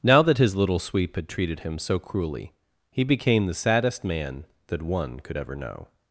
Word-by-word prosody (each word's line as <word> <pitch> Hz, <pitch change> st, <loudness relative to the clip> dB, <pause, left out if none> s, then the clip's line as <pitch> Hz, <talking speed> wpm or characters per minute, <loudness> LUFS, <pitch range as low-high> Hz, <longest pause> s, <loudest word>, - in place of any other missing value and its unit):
Now 130 Hz, +5 st, +10 dB
that 160 Hz, -5 st, +4 dB
his 115 Hz, -7 st, +5 dB
Little 95 Hz, -3 st, +2 dB
Sweep 90 Hz, -1 st, -2 dB
had 85 Hz, -3 st, -6 dB
treated 85 Hz, -5 st, -3 dB
him 80 Hz, -1 st, -7 dB
so 90 Hz, +3 st, -1 dB
cruelly, 85 Hz, -6 st, -6 dB, 0.4 s
he 130 Hz, -, 0 dB
became 125 Hz, -6 st, +3 dB
the 90 Hz, -, -3 dB
saddest 120 Hz, +4 st, +2 dB
man 75 Hz, -6 st, -5 dB, 0.2 s
that -, -, -4 dB
one 80 Hz, -7 st, -4 dB
could -, -, -9 dB
ever 70 Hz, -, -7 dB
know. 65 Hz, -2 st, -11 dB
95 Hz, 195 wpm, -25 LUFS, 80-115 Hz, 0.4 s, Now